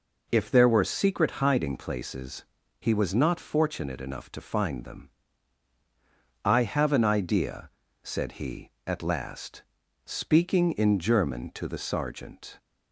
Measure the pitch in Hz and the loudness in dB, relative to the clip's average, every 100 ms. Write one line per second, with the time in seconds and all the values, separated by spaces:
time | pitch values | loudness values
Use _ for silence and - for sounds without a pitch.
0 | _ _ _ 113 - 127 123 113 92 - | _ _ _ 0 4 6 6 6 2 0
1 | 196 185 156 - 139 131 73 67 - 64 | 0 2 -2 0 0 2 0 -4 -4 -6
2 | - 67 65 - _ _ _ _ 117 107 | -6 -10 -10 -12 _ _ _ _ 0 2
3 | 95 101 156 170 - 151 156 - 71 65 | 2 2 2 0 -2 0 0 -2 -6 -6
4 | 65 65 - - - 107 92 65 58 52 | -8 -8 -10 -14 -4 -2 -2 -4 -8 -14
5 | 58 _ _ _ _ _ _ _ _ _ | -18 _ _ _ _ _ _ _ _ _
6 | _ _ _ _ 98 117 113 147 147 139 | _ _ _ _ 2 2 2 0 2 4
7 | 110 107 90 104 67 50 - _ _ _ | 4 2 2 0 0 -6 -16 _ _ _
8 | - - 67 - 71 55 50 _ - 90 | -8 -4 -4 -4 -8 -8 -14 _ -8 -4
9 | 85 78 55 - - - _ _ _ _ | -2 -2 -4 -12 -16 -16 _ _ _ _
10 | - - - 160 175 185 175 127 107 101 | -12 -10 4 4 4 2 2 2 2 4
11 | 87 117 76 62 64 - 80 78 - 90 | 2 2 2 -2 -8 -8 -6 -6 -4 -4
12 | 64 58 58 - - - _ _ _ | -4 -8 -14 -16 -18 -20 _ _ _